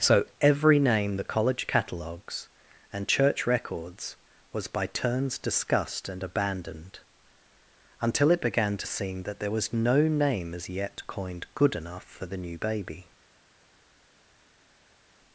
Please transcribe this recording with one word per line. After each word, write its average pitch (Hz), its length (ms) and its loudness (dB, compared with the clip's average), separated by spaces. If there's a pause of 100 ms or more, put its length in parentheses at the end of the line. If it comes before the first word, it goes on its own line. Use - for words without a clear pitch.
So 110 240 4 (160)
every 147 380 6
name 104 400 2
the 98 80 -2
college 120 420 0
catalogues, 85 800 -4 (460)
and 101 120 -4
church - 400 2
records, 92 680 -2 (380)
was 107 160 -4
by 98 180 -2
turns 127 500 -2
discussed - 680 -2
and 92 160 -6
abandoned, 92 760 -4 (1000)
until 131 320 2
it 175 100 4
began 104 360 0
to - 100 -10
seem 92 380 -6
that 101 180 -8
there 101 100 -2
was 110 220 -2
no 123 340 4
name 139 460 0
as 87 160 -8
yet 95 380 -6
coined 92 480 -6
good 143 200 4
enough 85 300 -8
for - 220 -12
the 95 100 -6
new 85 220 -6
baby. 98 500 -4 (2250)